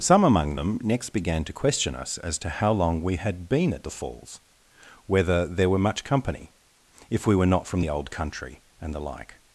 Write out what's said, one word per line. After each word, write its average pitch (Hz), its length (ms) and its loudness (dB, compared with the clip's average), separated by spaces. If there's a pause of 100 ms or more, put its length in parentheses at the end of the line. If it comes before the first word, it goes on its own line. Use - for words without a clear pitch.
Some 202 220 6
among 80 320 4
them 92 280 -2
next 117 280 -2
began 85 340 -2
to - 80 -6
question 135 420 -2
us 64 260 -10
as 82 200 -6
to - 100 -6
how 104 220 0
long 85 320 2
we 92 140 0
had 90 320 -6
been 147 240 2
at - 100 -10
the - 80 -8
Falls; 58 480 -12 (680)
whether 90 380 4
there 90 240 2
were 95 80 4
much 101 280 0
company; 127 480 -4 (560)
if 113 180 -2
we 107 80 6
were 92 100 4
not 92 220 2
from 92 140 -2
the 85 100 0
old 73 220 -4
country, 69 500 -8 (180)
and 80 160 -8
the 73 60 -6
like. 65 360 -12 (180)